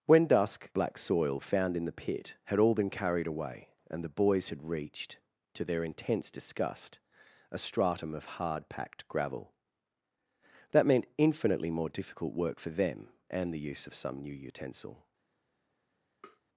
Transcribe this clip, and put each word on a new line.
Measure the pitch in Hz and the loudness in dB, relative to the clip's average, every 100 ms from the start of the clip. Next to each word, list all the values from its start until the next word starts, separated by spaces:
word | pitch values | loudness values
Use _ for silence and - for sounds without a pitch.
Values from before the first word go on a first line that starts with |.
| - | 8
When | 165 | 8
dusk | 160 117 104 - - | 10 6 6 -2 -4
black | 95 87 - | -2 -2 -2
soil | - 90 76 69 | 0 2 2 0
found | - 98 92 | 0 0 2
in | 85 | 0
the | 85 - | -4 -4
pit | - 80 - - | -4 -4 -6 -16
had | - 101 | -2 4
all | 113 | 6
been | 113 98 | 4 0
carried | - 92 87 82 | 0 0 0 0
away | 78 71 55 - _ _ | -4 -6 -8 -18 _ _
and | 85 | -8
the | 82 | -6
boys | 85 101 95 - | 2 4 4 2
had | 76 78 | -6 -4
reached, | 80 73 - - - _ _ _ | -4 -6 -12 -12 -14 _ _ _
to | - | -8
their | 87 85 | -2 -2
intense | 82 78 - 107 - | -2 -6 -2 -2 -2
disgust, | - - - 76 - - - _ _ - _ _ | -10 -8 -4 -4 -4 -16 -18 _ _ -20 _ _
a | - | -8
stratum | - - 92 87 80 | -4 0 0 0 -6
of | 78 - - | -8 -10 -6
hard | 85 78 - | -4 -4 -6
packed | - - - - | -10 -10 -12 -6
gravel. | 76 71 64 50 _ _ _ _ _ _ _ _ _ _ - _ | -2 -2 -6 -12 _ _ _ _ _ _ _ _ _ _ -20 _
That | 151 | 4
meant | 139 127 - - | 6 4 2 2
infinitely | 156 151 107 95 82 | 2 4 0 0 0
more | 82 80 | -2 -2
difficult | - - - 80 | -6 -10 -6 -6
work | 62 85 - | -2 -2 -2
for | 85 | -6
them | 82 92 53 52 _ _ | 0 0 -2 -14 _ _
and | 92 87 | -4 -4
the | 82 | -4
use | 73 71 - | -6 -8 -8
of | |
some | - 69 67 | -8 -8 -8
new | 71 | -10
utensil. | 69 65 - 69 - 50 - _ _ _ _ _ _ _ _ _ _ _ _ - _ _ | -12 -12 -12 -10 -10 -12 -16 _ _ _ _ _ _ _ _ _ _ _ _ -20 _ _